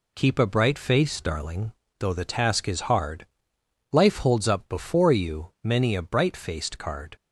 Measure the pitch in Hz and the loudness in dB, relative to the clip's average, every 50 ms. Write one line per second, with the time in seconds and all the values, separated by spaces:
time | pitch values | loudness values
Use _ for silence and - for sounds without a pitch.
0 | _ _ _ - - 135 131 - 123 98 101 110 110 131 147 - - - 127 131 | _ _ _ 0 0 2 4 2 0 2 2 2 2 2 0 -2 -2 2 2 2
1 | 156 147 - - - - 78 76 73 80 85 92 110 113 - _ _ _ _ _ | 2 0 -2 -6 -4 -4 -4 -4 -6 -6 -6 -6 -6 -6 -8 _ _ _ _ _
2 | 104 95 90 87 87 - - - 120 117 101 - - - 90 - - - 123 101 | -4 -2 -2 -4 -6 -6 -2 0 0 0 0 0 -2 -4 -6 -4 0 0 0 0
3 | 78 73 80 90 - _ _ _ _ _ _ _ _ _ _ _ _ _ - 143 | 0 -4 -8 -12 -16 _ _ _ _ _ _ _ _ _ _ _ _ _ 2 4
4 | 190 208 - - - 131 123 113 101 113 101 92 - _ 95 87 - - - 170 | 4 4 4 2 0 2 2 2 2 0 0 0 -2 _ -8 -8 -6 0 2 4
5 | 180 170 135 104 87 82 76 78 80 - _ _ - 110 117 123 127 120 104 92 | 6 6 4 4 2 -2 -4 -8 -10 -12 _ _ -2 0 2 2 2 2 0 -2
6 | 85 - - 120 175 185 - - - - 82 78 - - - - - 85 73 71 | -2 -2 0 0 0 0 -2 -6 -8 -8 -8 -6 -8 -10 -10 -8 -8 -8 -8 -8
7 | 73 78 - _ _ _ | -12 -16 -18 _ _ _